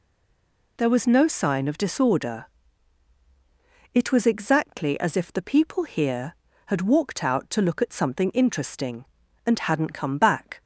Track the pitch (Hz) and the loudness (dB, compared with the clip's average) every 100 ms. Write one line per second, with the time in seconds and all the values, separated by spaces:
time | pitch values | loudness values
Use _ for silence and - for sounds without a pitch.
0 | _ _ _ _ _ _ _ - 233 240 | _ _ _ _ _ _ _ -2 2 2
1 | - 247 302 - 160 135 139 151 202 - | 4 4 4 2 -2 0 -2 -2 -4 0
2 | 254 165 123 113 - _ _ _ _ _ | 2 2 -2 -8 -14 _ _ _ _ _
3 | _ _ _ _ _ _ _ _ _ 247 | _ _ _ _ _ _ _ _ _ -2
4 | - 254 226 208 - 285 - - 147 143 | 2 2 2 -2 0 0 0 -4 -4 -2
5 | 175 190 175 - - 285 320 - 320 - | -2 -2 -4 -8 0 2 2 -4 -6 -2
6 | 143 123 139 _ _ _ - 190 190 302 | -2 -2 -8 _ _ _ -4 -2 2 2
7 | 285 - 139 131 - - 180 - 240 - | 0 -4 -2 -2 -2 -2 0 0 -4 -2
8 | 147 127 185 247 254 - - - 131 117 | -4 0 -2 2 0 0 -8 -8 -8 -8
9 | - _ _ _ - 233 - 156 160 - | -16 _ _ _ -2 -2 0 -2 -2 -4
10 | 139 143 220 156 _ - | -4 2 2 2 _ -20